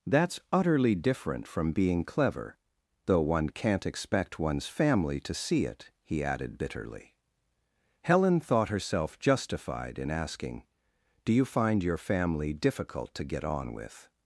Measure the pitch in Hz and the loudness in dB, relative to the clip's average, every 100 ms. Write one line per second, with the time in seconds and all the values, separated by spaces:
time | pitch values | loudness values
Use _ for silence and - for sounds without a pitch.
0 | - 139 175 - _ 180 180 151 123 95 | 2 2 2 -4 _ 2 4 4 4 4
1 | 127 131 85 64 53 - 80 80 95 87 | 0 -2 -4 -6 -4 -2 0 2 2 2
2 | - - 135 64 55 - _ _ _ _ | 0 0 0 0 -12 -14 _ _ _ _
3 | - 90 76 82 78 - 110 98 95 - | 2 4 4 2 0 0 0 0 -2 -6
4 | - 101 90 - 78 73 - - 151 117 | -2 -2 -2 -2 0 0 -4 0 2 2
5 | 76 71 - 82 - 160 67 53 - _ | 2 -2 -4 -8 0 0 0 -6 -20 _
6 | _ 80 71 65 64 - 69 60 55 55 | _ -4 -2 -4 -6 -6 -8 -6 -10 -14
7 | - _ _ _ _ _ _ _ _ _ | -18 _ _ _ _ _ _ _ _ _
8 | - 180 190 170 - 117 110 101 - 92 | 2 4 6 2 4 2 2 -2 -2 -2
9 | 78 - - 131 - 76 - 62 62 62 | -2 -2 0 0 0 -8 -6 -8 -8 -6
10 | 67 80 78 - 64 58 - _ _ _ | -4 -2 -4 -6 -8 -10 -16 _ _ _
11 | _ _ - 117 131 131 110 104 87 82 | _ _ 2 2 2 0 2 2 0 -2
12 | - 95 87 78 76 76 139 - 82 67 | -2 0 2 0 -2 0 -2 -2 -8 -8
13 | 60 - 69 73 78 73 62 55 57 - | -10 -10 -6 -4 -4 -4 -6 -10 -12 -16
14 | - _ | -20 _